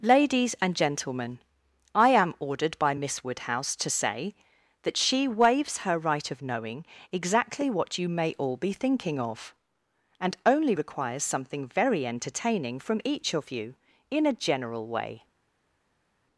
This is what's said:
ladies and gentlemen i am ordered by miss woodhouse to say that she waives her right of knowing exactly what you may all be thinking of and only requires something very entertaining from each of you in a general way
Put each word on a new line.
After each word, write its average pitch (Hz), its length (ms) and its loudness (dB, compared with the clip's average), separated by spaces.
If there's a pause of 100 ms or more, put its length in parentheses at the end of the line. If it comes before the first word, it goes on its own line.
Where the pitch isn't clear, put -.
ladies 254 560 4
and 180 160 0
gentlemen 127 640 -2 (560)
i 233 160 6
am 214 300 4
ordered 147 400 -2
by 143 160 2
miss 143 280 -6
woodhouse 123 540 -4
to - 140 -6
say 123 440 -2 (500)
that 160 120 -2
she 269 320 2
waives 240 520 2
her 175 180 0
right 156 340 -2
of 143 100 -8
knowing 120 440 -6 (260)
exactly 208 580 0
what - 280 -2
you 180 100 -2
may 170 280 0
all 127 200 -2
be 190 160 -4
thinking 190 480 -2
of 113 340 -6 (640)
and 185 280 -2
only 277 280 4
requires 147 520 -2
something 135 440 -4
very 185 380 2
entertaining 127 760 -4
from 208 260 -2
each - 280 -4
of 156 180 -4
you 120 240 -6 (360)
in 302 160 2
a 269 100 2
general 117 500 -2
way 110 360 -6 (1160)